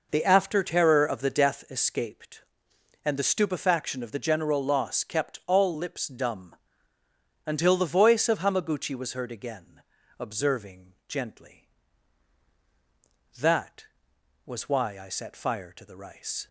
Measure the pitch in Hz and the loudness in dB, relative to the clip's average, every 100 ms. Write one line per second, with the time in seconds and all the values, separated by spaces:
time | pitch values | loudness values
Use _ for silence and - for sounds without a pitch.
0 | _ 151 175 190 - 208 - 170 165 151 | _ 0 6 4 4 -2 0 4 6 6
1 | 147 127 135 127 139 - - 131 - - | 4 0 0 2 2 2 -10 -4 -2 -2
2 | 117 - - - _ _ _ _ _ _ | -4 -8 -20 -20 _ _ _ _ _ _
3 | 151 139 135 - 208 185 190 165 - 131 | -4 -2 -2 0 0 2 0 0 -2 -8
4 | 117 127 120 156 151 143 135 143 113 - | -6 -4 0 0 2 0 2 0 0 -4
5 | - 165 - - - 190 190 156 170 - | -2 -4 -4 -10 2 4 4 0 -6 -8
6 | - 127 127 101 90 - _ _ _ _ | -10 -2 -2 -2 -12 -20 _ _ _ _
7 | _ _ _ _ - 151 175 185 170 175 | _ _ _ _ -6 0 2 4 2 4
8 | 220 226 - 196 190 185 165 147 - 131 | 6 6 2 0 2 0 -2 -4 -4 -6
9 | 127 131 123 113 117 104 87 78 _ _ | -6 -6 -8 -8 -10 -10 -16 -20 _ _
10 | _ _ 117 104 139 127 98 92 92 _ | _ _ -8 -2 -2 -2 -6 -18 -20 _
11 | _ 147 117 - - - _ _ _ _ | _ -6 -6 -10 -20 -20 _ _ _ _
12 | _ _ _ _ _ _ _ _ _ _ | _ _ _ _ _ _ _ _ _ _
13 | _ _ _ - 147 160 - - - _ | _ _ _ 0 2 2 -2 -20 -20 _
14 | _ _ _ _ - 123 - 139 113 98 | _ _ _ _ -12 -10 -2 0 0 -6
15 | 95 - 110 - 135 113 87 - 101 95 | -10 -10 -10 -6 -4 -4 -8 -16 -18 -16
16 | 95 - - - - | -16 -14 -12 -12 -12